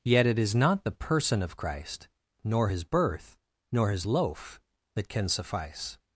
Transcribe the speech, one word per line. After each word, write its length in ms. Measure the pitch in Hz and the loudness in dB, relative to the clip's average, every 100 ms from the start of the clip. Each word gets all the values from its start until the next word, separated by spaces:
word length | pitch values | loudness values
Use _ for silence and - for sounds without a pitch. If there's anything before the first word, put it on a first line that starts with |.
Yet 220 | 120 120 | 4 4
it 140 | 120 113 | 6 2
is 160 | 107 | 2
not 280 | 113 143 196 | 4 4 2
the 80 | - | -4
person 520 | - - 160 - 107 | -8 -2 0 2 0
of 140 | 90 - | -2 -6
Christ, 520 | 80 73 76 - - _ _ _ | -6 -6 -10 -14 -16 _ _ _
nor 280 | 110 113 107 | -2 0 0
his 160 | 92 | 0
birth, 520 | 82 170 147 80 - _ _ _ _ | 0 0 0 -2 -12 _ _ _ _
nor 180 | 120 104 | 0 2
his 160 | 98 | 0
loaf, 560 | 90 143 127 - - - _ _ _ | 0 0 0 -4 -14 -20 _ _ _
that 140 | - 101 | -6 -4
can 200 | 113 98 | -4 -2
suffice. 720 | - - 98 78 - - - _ | -4 -4 -6 -6 -10 -14 -14 _